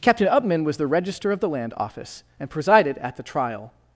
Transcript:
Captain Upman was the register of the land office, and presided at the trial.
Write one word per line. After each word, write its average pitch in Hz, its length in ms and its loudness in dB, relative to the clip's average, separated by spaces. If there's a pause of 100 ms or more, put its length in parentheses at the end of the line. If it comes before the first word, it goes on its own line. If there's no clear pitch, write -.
Captain 226 260 4
Upman 180 360 2
was 151 140 0
the 151 100 -2
register 180 440 -2
of 196 100 -2
the 196 80 0
land 120 280 -4
office, - 460 -8 (160)
and 139 100 -10
presided 160 480 4
at 123 200 -8
the 127 60 -12
trial. 117 480 -4 (240)